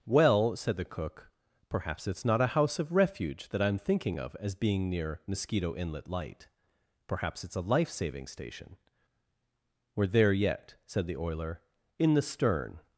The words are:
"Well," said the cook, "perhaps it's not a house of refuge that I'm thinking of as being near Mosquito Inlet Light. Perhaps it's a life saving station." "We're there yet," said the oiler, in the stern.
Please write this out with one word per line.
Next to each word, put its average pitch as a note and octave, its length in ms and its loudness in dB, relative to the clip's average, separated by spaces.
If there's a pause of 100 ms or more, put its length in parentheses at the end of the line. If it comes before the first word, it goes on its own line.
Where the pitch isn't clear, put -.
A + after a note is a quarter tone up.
"Well," A#2 500 6
said G2 220 -2
the F#2 80 -2
cook, - 460 -8 (380)
"perhaps E2+ 380 -4
it's - 180 -6
not A2+ 160 4
a B2+ 60 4
house D3+ 320 0
of D#3 120 -4
refuge F3 580 0
that G2 120 -2
I'm G2+ 160 2
thinking G#2 420 -2
of B1+ 200 -8
as G2 160 -4
being F#2+ 340 0
near D#2+ 380 -4
Mosquito F#2+ 480 -2
Inlet D#2+ 320 -6
Light. E2+ 420 -8 (580)
Perhaps - 360 -4
it's - 120 -14
a F#2+ 60 -2
life B2+ 280 0
saving C#2 380 -6
station." - 500 -14 (1160)
"We're G#2 120 0
there G#2 260 6
yet," G2 520 -2
said F#2 220 -2
the E2 100 -6
oiler, D#2+ 440 -4 (360)
in D#3+ 160 4
the D3 80 6
stern. E2 580 -2 (180)